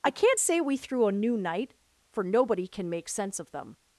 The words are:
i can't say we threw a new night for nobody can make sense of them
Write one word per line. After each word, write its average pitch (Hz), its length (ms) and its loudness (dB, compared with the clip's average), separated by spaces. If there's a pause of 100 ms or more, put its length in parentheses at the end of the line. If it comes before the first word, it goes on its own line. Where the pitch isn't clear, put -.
i 190 80 2
can't 494 280 4
say 339 220 2
we 277 160 0
threw 254 300 0
a 202 60 4
new 220 240 0
night 190 380 -4 (360)
for 208 140 -4
nobody 202 420 2
can 180 220 -8
make 170 200 -6
sense 196 300 -6
of 165 140 -12
them 127 240 -12 (220)